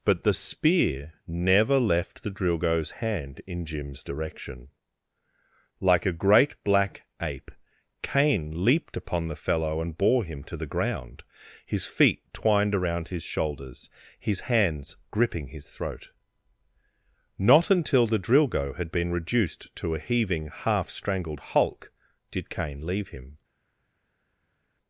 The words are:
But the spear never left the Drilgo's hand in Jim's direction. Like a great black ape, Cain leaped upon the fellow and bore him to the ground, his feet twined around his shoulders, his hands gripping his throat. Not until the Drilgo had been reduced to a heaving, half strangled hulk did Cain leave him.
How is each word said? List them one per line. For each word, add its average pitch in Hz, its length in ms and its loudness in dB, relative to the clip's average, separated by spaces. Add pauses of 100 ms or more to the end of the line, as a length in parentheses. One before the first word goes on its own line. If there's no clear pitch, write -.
But 95 200 2
the 104 100 4
spear 80 800 0 (140)
never 95 520 2
left 87 440 0
the 104 80 -4
Drilgo's 82 600 0
hand 78 580 -4
in 87 180 -4
Jim's 71 380 -6
direction. 71 640 -8 (1120)
Like 90 260 4
a 92 60 2
great 101 520 4
black 98 400 0 (160)
ape, 73 300 -6 (540)
Cain 90 600 0
leaped 139 320 0
upon 85 300 -2
the 80 100 -4
fellow 80 460 -2
and 82 160 -4
bore 113 260 4
him 76 200 -8
to - 120 -8
the 78 120 -4
ground, 80 560 -4 (420)
his - 220 -2
feet - 340 0 (100)
twined 101 440 2
around 87 320 -2
his 87 160 -6
shoulders, 69 680 -4 (300)
his 104 220 -2
hands 87 540 0 (140)
gripping 90 380 -2
his 73 220 -10
throat. 71 400 -8 (1300)
Not 127 300 6
until 143 360 4
the 107 140 2
Drilgo 90 540 2
had 85 180 -4
been 87 200 0
reduced 87 640 0
to 80 200 -2
a 76 40 -4
heaving, 90 480 -2
half 101 420 -2
strangled 90 500 -4
hulk - 520 0 (380)
did 92 200 -6
Cain 76 360 -6
leave 95 240 -2
him. 67 280 -14 (1500)